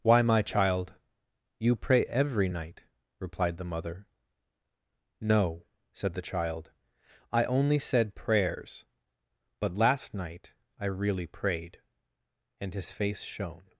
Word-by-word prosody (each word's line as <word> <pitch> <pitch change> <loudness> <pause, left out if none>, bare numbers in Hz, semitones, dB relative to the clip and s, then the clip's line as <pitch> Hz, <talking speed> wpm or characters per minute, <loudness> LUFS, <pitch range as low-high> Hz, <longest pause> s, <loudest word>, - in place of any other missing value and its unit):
"Why, 115 +1 +8
my 115 -2 +5
child, 95 -2 +1 0.7
you 120 +2 +4
pray 125 +2 +4
every 120 -7 +1
night!" 85 -1 -7 0.3
replied 85 -1 -2
the 90 - -7
mother. 85 +3 -6 1.1
"No," 100 -6 +2 0.3
said 95 -3 -3
the 90 - -5
child, 85 -3 -4 0.6
"I 120 0 +4
only 140 +3 +3
said 115 -6 +1
prayers, 100 -6 0 0.7
but 90 - -2
last 125 +4 +3
night 90 -3 -8 0.3
I 100 - -4
really 95 -2 -1
prayed." 85 -2 -4 0.8
And 95 -2 -6
his 95 -4 -5
face 105 0 -2
shone. 95 -1 -8
95 Hz, 120 wpm, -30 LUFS, 85-110 Hz, 1.1 s, Why